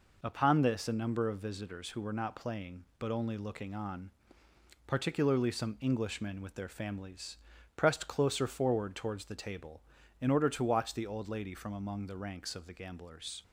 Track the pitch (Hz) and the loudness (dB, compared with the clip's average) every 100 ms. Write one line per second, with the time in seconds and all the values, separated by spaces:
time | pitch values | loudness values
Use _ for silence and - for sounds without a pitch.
0 | _ - 117 - 139 151 131 107 - 113 | _ -8 -8 4 6 8 6 4 0 0
1 | 113 113 113 101 107 98 101 90 87 117 | 0 2 2 0 -4 -6 -8 -8 -6 -6
2 | 104 110 110 - 123 110 90 90 - _ | -4 -2 -4 -4 -6 -6 -8 -12 -16 _
3 | 113 113 117 110 104 - 101 104 104 92 | -2 0 0 -2 -4 -6 -6 -4 -4 -6
4 | 92 _ _ - - _ - - - 135 | -10 _ _ -20 -20 _ -20 -20 -2 0
5 | - 165 143 135 120 - 113 104 131 123 | 0 4 6 6 4 2 -2 0 2 2
6 | 107 - 104 98 98 - 95 - 104 98 | 0 -2 -4 -4 -8 -6 -8 -4 -4 -4
7 | 95 92 - - - - - - 156 - | -8 -12 -12 -14 -20 -20 -20 4 4 4
8 | - - 139 - 131 - 131 113 101 92 | -4 4 4 4 -2 2 2 4 0 -4
9 | 113 101 - 104 110 92 78 78 _ - | -4 -4 -8 -8 -6 -8 -10 -16 _ -20
10 | - _ 127 143 147 - 120 113 113 - | -20 _ 4 6 4 4 4 4 2 -4
11 | 107 107 101 110 98 92 107 101 101 101 | -4 -4 -4 -4 -4 -6 -6 -4 -4 -4
12 | 98 95 98 92 - 92 85 90 92 87 | -6 -6 -6 -6 -8 -10 -12 -12 -10 -10
13 | 87 80 - - - | -12 -12 -10 -12 -14